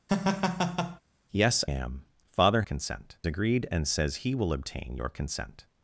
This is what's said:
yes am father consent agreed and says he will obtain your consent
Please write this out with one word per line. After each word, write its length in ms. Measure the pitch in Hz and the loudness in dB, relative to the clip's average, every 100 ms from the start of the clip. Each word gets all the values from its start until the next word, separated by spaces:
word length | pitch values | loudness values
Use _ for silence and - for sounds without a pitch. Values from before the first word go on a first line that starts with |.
| _ 196 196 196 185 - 175 - 160 - _ _ _ | _ 0 2 0 -2 0 0 0 -4 -8 _ _ _
yes 320 | - 113 - | 4 4 4
am 400 | - 67 60 65 - _ _ | -2 -2 -4 -8 -14 _ _
father 320 | - 92 113 | 4 6 6
consent 560 | 101 73 - - - - 82 | 0 -4 -6 -10 -12 -6 -4
agreed 400 | 80 107 123 - | 0 2 0 0
and 160 | 85 73 | 0 0
says 300 | - 76 - | 0 0 0
he 180 | 123 | -4
will 180 | 131 92 | 0 0
obtain 440 | 71 65 64 53 | 0 -4 -10 -8
your 160 | 62 60 | -6 -8
consent 560 | - 71 - 57 - - _ | -6 -6 -6 -10 -14 -20 _